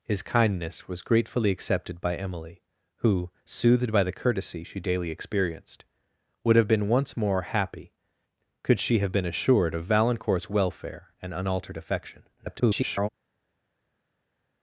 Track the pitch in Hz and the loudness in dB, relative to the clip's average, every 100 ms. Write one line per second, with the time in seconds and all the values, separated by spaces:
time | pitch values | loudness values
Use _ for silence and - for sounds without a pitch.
0 | - 104 - 120 110 92 82 - - 90 | -2 -4 0 2 4 2 -4 -8 -10 -10
1 | - 117 110 123 107 95 - 92 - 87 | 2 2 2 0 0 0 -2 -2 -2 -6
2 | 87 82 95 87 82 87 _ _ _ _ | -4 -2 -4 -6 -10 -16 _ _ _ _
3 | 117 95 87 _ - - 120 123 120 107 | 2 2 -2 _ -16 0 4 4 4 2
4 | 90 - 127 101 - 82 80 98 90 92 | 0 0 -2 -2 -6 -10 -10 -6 -2 -2
5 | 85 78 - 101 90 80 - - - _ | -2 -6 -4 -2 -2 -4 -14 -20 -20 _
6 | _ _ _ _ 117 113 104 107 104 123 | _ _ _ _ 4 4 6 2 4 0
7 | 139 - 107 95 90 107 95 - 87 _ | 0 -2 0 0 0 -2 -2 -8 -16 _
8 | _ _ _ _ _ _ - 120 - 113 | _ _ _ _ _ _ 0 0 2 0
9 | 98 98 90 - - 123 85 82 85 107 | 2 0 -2 -2 2 4 2 -2 0 2
10 | 117 117 - 90 - 101 92 - 80 80 | 2 0 0 -2 0 0 0 -4 -12 -12
11 | - _ 95 85 98 95 - 85 - 92 | -18 _ -8 -4 -2 -2 -4 -12 -4 -4
12 | - - _ _ - - 117 - - - | -4 -20 _ _ -12 0 0 2 -2 -2
13 | 104 _ _ _ _ _ _ _ _ _ | -4 _ _ _ _ _ _ _ _ _
14 | _ _ _ _ _ _ | _ _ _ _ _ _